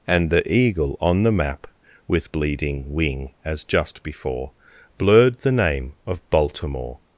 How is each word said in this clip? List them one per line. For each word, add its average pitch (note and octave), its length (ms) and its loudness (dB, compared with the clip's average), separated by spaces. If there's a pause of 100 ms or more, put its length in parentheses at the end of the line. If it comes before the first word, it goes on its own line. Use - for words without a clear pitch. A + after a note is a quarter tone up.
And F2 220 2
the E2 220 2
Eagle F#2 480 0
on F2 240 2
the A2+ 80 2
map, D2 360 -4 (400)
with - 260 -2
bleeding D2 560 -4
wing, C#2+ 460 -4 (120)
as D#2+ 200 -6
just - 380 -2
before, C2+ 500 -8 (440)
Blurred A#2 460 4
the C3+ 100 2
name C#2+ 420 -2 (100)
of - 240 -8
BALTIMORE C#2 720 -2 (180)